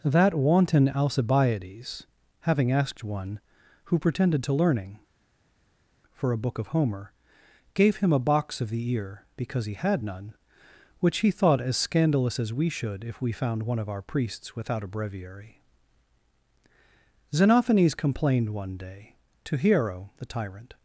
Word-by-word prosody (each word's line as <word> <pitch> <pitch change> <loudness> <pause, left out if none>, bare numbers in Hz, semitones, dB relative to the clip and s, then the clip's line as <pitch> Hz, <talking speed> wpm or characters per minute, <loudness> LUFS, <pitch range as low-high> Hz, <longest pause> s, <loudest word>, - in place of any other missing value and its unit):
That 170 +7 +5
wanton 155 -1 +5
Alcibiades, 125 -6 -1 0.3
having 145 -7 +1
asked 135 -2 -1
one, 105 -1 -7 0.5
who 170 - +1
pretended 170 -2 +2
to 140 - -1
learning, 125 - +1 1.2
for 130 - -2
a 120 - 0
book 115 +1 -5
of 110 - -5
Homer, 105 -11 -2 0.6
gave 205 +2 +4
him 190 -5 +2
a 140 - +4
box 150 +2 0
of 120 - -3
the 115 +2 -4
ear 100 -4 -5
because 125 -3 -5
he 105 - -6
had 195 - -1
none, 100 +1 -10 0.6
which 175 -1 +2
he 215 - +4
thought 170 -7 +3
as 125 -1 -2
scandalous 145 -8 +2
as 115 -1 -4
we 160 +6 0
should 110 -8 -6
if 115 -2 -10
we 125 -2 -2
found 115 -1 -4
one 120 +1 -2
of 105 -1 -5
our 100 -1 -6
priests 115 - -5
without 115 -1 -5
a 100 - -9
Breviary. 100 0 -10 1.7
Xenophanes 200 - +6
complained 135 -5 0
one 100 -3 -7
day 95 +5 -16 0.3
to 150 - -3
Hiero, 110 - +1
the 130 - -12
tyrant 110 0 -9
125 Hz, 150 wpm, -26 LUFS, 105-150 Hz, 1.7 s, Xenophanes